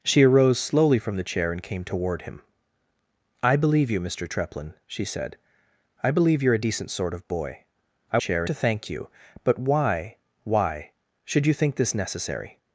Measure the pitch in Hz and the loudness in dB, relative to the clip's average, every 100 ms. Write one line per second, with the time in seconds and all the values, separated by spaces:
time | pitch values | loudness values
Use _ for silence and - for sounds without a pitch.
0 | - 147 131 135 131 123 - 147 156 123 | 2 6 8 8 6 4 0 2 4 4
1 | - 98 92 92 85 87 - 92 90 92 | 0 -6 -4 -2 -2 -4 -8 -10 -6 -4
2 | 90 85 - - _ _ _ _ _ _ | -4 -4 -8 -16 _ _ _ _ _ _
3 | _ _ _ _ 123 143 151 151 131 101 | _ _ _ _ 0 2 2 2 2 -2
4 | 87 - 85 - 85 - 78 - _ - | -4 -6 -6 -6 -6 -8 -12 -16 _ -8
5 | 98 - - - _ _ _ _ _ _ | -6 -6 -8 -10 _ _ _ _ _ _
6 | 127 156 165 151 131 113 117 - 92 - | 0 2 2 4 2 2 0 -4 -8 -4
7 | 90 87 _ 87 71 - _ _ _ _ | -4 -4 _ -6 -4 -10 _ _ _ _
8 | _ 117 - 85 85 151 123 107 - 80 | _ -2 0 -2 -2 -2 -2 -2 -6 -10
9 | - _ - - - 120 131 151 131 85 | -10 _ -20 -4 0 0 0 2 2 -2
10 | 92 - _ _ - 107 90 76 - _ | -6 -16 _ _ -2 0 0 -4 -14 _
11 | _ _ - 147 147 147 151 135 120 107 | _ _ -4 0 2 2 0 0 -2 -2
12 | 92 95 - 64 - _ _ | -6 -6 -6 -8 -10 _ _